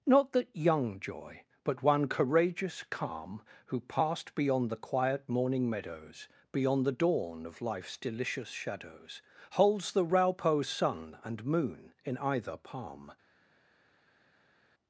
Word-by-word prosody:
Not 275 0 +7
that 250 -1 +2
young 150 - +2
Joy, - - -10 0.2
but - - -2
one 145 0 +5
courageous, 170 +7 +2
calm, 105 +4 -7 0.2
Who 130 - -3
passed 155 +7 -1
beyond 130 -5 +1
the 115 - -3
quiet 135 +3 -1
morning 125 0 +1
meadows 80 -8 -8 0.2
Beyond 135 0 +2
the - - +4
dawn 85 - 0
of 85 - -13
life's - - -5
delicious 120 +3 -4
shadows - - -9 0.3
Holds 205 -1 +4
the 190 -4 +3
raupo 185 -4 +3
sun 80 -9 -2
and 115 -1 -8
moon 160 +5 -2
in 130 -2 -3
either 140 -4 -2
palm. 70 +1 -12
135 Hz, 125 wpm, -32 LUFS, 115-165 Hz, 0.3 s, Not